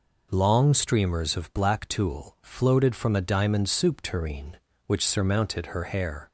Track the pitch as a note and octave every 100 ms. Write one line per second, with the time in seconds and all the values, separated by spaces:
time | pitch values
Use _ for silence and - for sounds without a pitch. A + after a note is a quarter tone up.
0 | _ _ _ F#2 G2 A#2 C#3+ C#3 - A#2
1 | F#2 E2+ D#2+ - E2 - G2 G#2+ - -
2 | F#2+ C#2+ - _ - - B2 C3 C3 A#2
3 | A#2 G2+ F#2 G2 G#2 G#2 G2 - F3+ C#3+
4 | - F2+ D#2+ C#2+ D2 - _ _ - G2+
5 | - - F#2+ G#2 A2 - - F2+ E2+ G2
6 | F2 C#2+ -